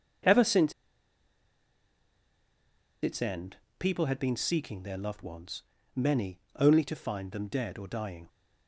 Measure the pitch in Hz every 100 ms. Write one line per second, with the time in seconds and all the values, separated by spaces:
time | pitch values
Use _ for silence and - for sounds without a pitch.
0 | _ _ 170 220 226 196 156 - _ _
1 | _ _ _ _ _ _ _ _ _ _
2 | _ _ _ _ _ _ _ _ _ _
3 | 151 - 117 90 92 - _ _ 185 175
4 | 147 131 131 120 - 170 - 98 95 95
5 | 101 - 92 85 87 - _ _ _ -
6 | 127 139 98 92 _ - 143 156 147 156
7 | - 101 95 104 104 135 107 92 95 117
8 | 107 85 85 _ _ _